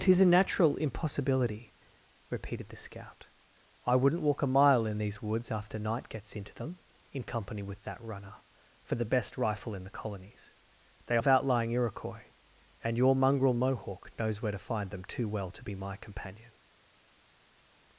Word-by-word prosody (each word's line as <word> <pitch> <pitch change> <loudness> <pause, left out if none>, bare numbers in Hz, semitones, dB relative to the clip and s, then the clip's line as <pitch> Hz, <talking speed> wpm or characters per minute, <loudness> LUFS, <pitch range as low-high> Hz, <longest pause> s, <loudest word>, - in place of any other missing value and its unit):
"'Tis 185 -1 +7
a 190 - +9
natural 175 -3 +6
impossibility!" 130 - -1 0.6
repeated - - -5
the - - -12
scout; - - -8 0.6
"I 125 - +4
wouldn't 140 +6 +4
walk 145 -1 +2
a 140 - +3
mile 135 -3 +6
in 105 -1 -2
these 105 -1 -3
woods 110 +3 -2
after 110 0 -4
night 110 +3 -3
gets 110 -1 -7
into 105 -1 -9
them, 175 +3 -8 0.3
in 135 - -4
company 105 -3 -5
with 100 +1 -9
that - - -8
runner, 100 -4 -9 0.5
for - - -2
the 120 - -1
best 125 +4 +1
rifle 110 -2 -1
in 95 - -8
the 95 - -13
colonies. 100 -2 -10 0.5
They 120 - +2
of 115 - +1
outlying 130 -3 +4
Iroquois, 120 -2 -3 0.5
and 115 0 -1
your 130 +2 +6
mongrel 135 0 +4
Mohawk 120 -6 -2
knows 110 +1 -1
where 105 - 0
to 100 - -5
find 105 -2 -4
them 95 -2 -8
too 115 0 -3
well 100 -4 -3
to - - -12
be 100 - -6
my 95 0 -6
companion." 105 +2 -12
115 Hz, 170 wpm, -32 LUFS, 105-130 Hz, 0.6 s, a